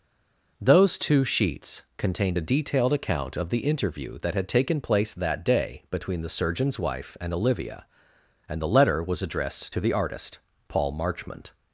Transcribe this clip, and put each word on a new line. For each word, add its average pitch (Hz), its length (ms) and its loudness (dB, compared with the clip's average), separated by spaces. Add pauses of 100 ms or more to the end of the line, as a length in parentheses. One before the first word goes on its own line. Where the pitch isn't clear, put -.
(600)
Those 170 360 6
two 139 280 4
sheets - 580 -2 (140)
contained 92 420 0
a 87 40 2
detailed 127 520 0
account 71 440 -2
of 85 120 -2
the 113 160 0
interview 71 540 -2
that 85 160 -2
had 95 120 0
taken 139 340 0
place 107 340 0
that 85 280 -2
day 71 460 0
between 87 320 -4
the 80 80 -6
surgeon's 90 500 0
wife 67 400 -4
and 87 140 -4
Olivia; 85 540 -2 (600)
and 78 140 -4
the 78 60 0
letter 95 360 4
was 87 200 -2
addressed 78 500 -4
to 98 100 -2
the 104 120 0
artist, - 480 -4 (280)
Paul 73 220 0
Marchmont. - 640 -6 (220)